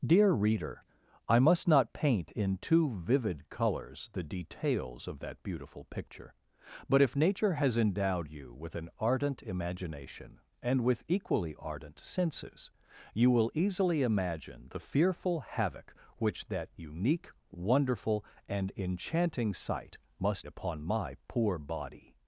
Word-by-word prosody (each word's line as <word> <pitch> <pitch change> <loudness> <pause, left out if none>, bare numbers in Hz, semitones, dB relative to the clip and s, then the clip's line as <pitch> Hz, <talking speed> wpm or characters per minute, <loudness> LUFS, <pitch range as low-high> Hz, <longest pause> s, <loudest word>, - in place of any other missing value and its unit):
Dear 200 +4 +7
reader, 110 - +1 0.5
I 115 - +8
must 165 +9 +6
not 145 -6 +6
paint 120 - +1
in 95 -2 0
too 160 - +4
vivid 105 - 0
colours - - -2
the 90 - -3
details 75 -7 -3
of - - -7
that - - -9
beautiful - - -8
picture, - - -11 0.6
but 135 +1 +8
if 135 -2 +1
nature 190 +6 +3
has 140 -6 +2
endowed 95 -6 +1
you 70 -4 -13
with 80 +7 -10
an 85 0 -6
ardent 130 +4 +1
imagination 85 -6 -6 0.2
and 125 +1 +2
with 120 0 +2
equally 155 - 0
ardent 75 -1 -9
senses, 175 -4 -3 0.4
you 120 +4 +6
will 115 -2 +4
easily 180 -2 +2
imagine 95 -9 -1
the - - -6
fearful 175 +2 +1
havoc - - -4 0.2
which - - -1
that - - -4
unique, 90 - -1 0.2
wonderful, 110 +2 +1 0.2
and 100 -1 -1
enchanting 115 - -1
sight - - -4 0.2
must - - -1
upon 80 -4 -6
my 85 -6 -2
poor 105 -7 +1
body. 75 -2 -8
110 Hz, 135 wpm, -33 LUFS, 90-145 Hz, 0.6 s, I